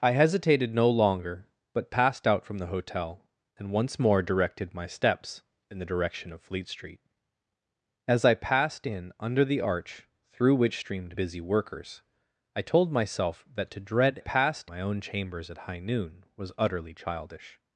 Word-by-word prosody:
I 125 - +6
hesitated 150 -4 +4
no 115 +1 +5
longer, 95 -6 +2 0.3
but - - -3
passed 125 +2 +3
out 105 -4 +4
from 105 - -9
the 90 -2 -7
hotel 90 -1 -6 0.3
and 100 -1 -9
once 110 +8 -1
more 105 -7 +5
directed 95 +1 -1
my 85 -1 -8
steps - - -1 0.3
in 100 - -14
the 90 - -7
direction 90 -1 -3
of 80 - -17
Fleet 95 -1 -7
Street. - - -11 1.1
As 120 -1 +4
I - - +9
passed 135 +6 0
in 90 -4 -8
under 125 +6 +2
the 140 -1 0
arch 90 -2 -4 0.2
through 130 +3 +4
which 120 -3 +2
streamed 90 -2 -8
busy 90 -1 -5
workers, 100 +5 -3 0.6
I - - 0
told 170 +1 +3
myself 115 -7 -1
that - - -4
to - - -11
dread 120 +7 +2
passed 135 - 0
my 90 +1 -11
own 100 +1 -3
chambers 95 -4 -6
at 85 - -14
high 90 -2 -10
noon 95 -4 -5
was 95 -4 -10
utterly 90 -7 -1
childish. 80 -2 -10
100 Hz, 170 wpm, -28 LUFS, 90-120 Hz, 1.1 s, I